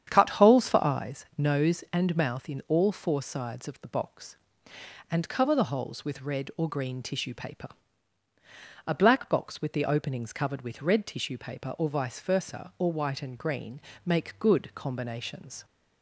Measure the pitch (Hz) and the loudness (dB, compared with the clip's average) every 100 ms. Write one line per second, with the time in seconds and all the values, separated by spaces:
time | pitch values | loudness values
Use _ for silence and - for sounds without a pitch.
0 | - - 202 - 208 254 - - 147 127 | 6 6 6 8 10 10 6 2 2 -2
1 | 104 139 - - 147 143 156 170 - 175 | -6 -12 -10 -2 2 4 2 2 -2 0
2 | 180 165 135 127 - 135 - 160 202 - | 0 2 0 -2 -6 -10 0 2 4 0
3 | - 143 - 143 120 123 - - - 127 | -2 -2 -2 -6 -6 -6 -10 -12 -6 -4
4 | - - - - _ _ - - - - | -4 -10 -20 -20 _ _ -20 -18 -18 -20
5 | - 165 165 - 262 302 135 135 - 117 | -4 -4 -2 0 2 4 2 0 -4 -6
6 | 147 139 135 139 139 - 165 143 131 127 | -8 -6 -4 -4 -4 -4 -2 -2 -4 -6
7 | - 139 127 120 - - - - _ _ | -6 -6 -6 -8 -12 -12 -16 -16 _ _
8 | _ _ _ _ - - - - - 147 | _ _ _ _ -20 -20 -20 -12 -6 4
9 | 202 262 - 151 - - 151 147 139 147 | 6 4 2 -2 -2 -8 -6 -2 0 0
10 | 147 127 113 - 143 135 123 110 151 214 | 0 -6 -6 -4 -4 -4 -8 -4 2 2
11 | - - - 127 - 131 131 - 156 143 | 0 -8 -6 -8 -10 -8 -8 -4 -2 0
12 | 123 - - 190 - 117 - _ 175 160 | -4 -6 0 0 0 -12 -14 _ -2 0
13 | 143 135 135 123 160 131 107 135 - - | -2 -4 -8 -4 -4 -4 -6 -14 -16 -10
14 | - 170 - - 220 165 - - 139 127 | 0 0 0 0 4 4 2 -8 -6 -4
15 | 120 117 - - 135 - - _ _ _ | -6 -6 -8 -12 -14 -16 -18 _ _ _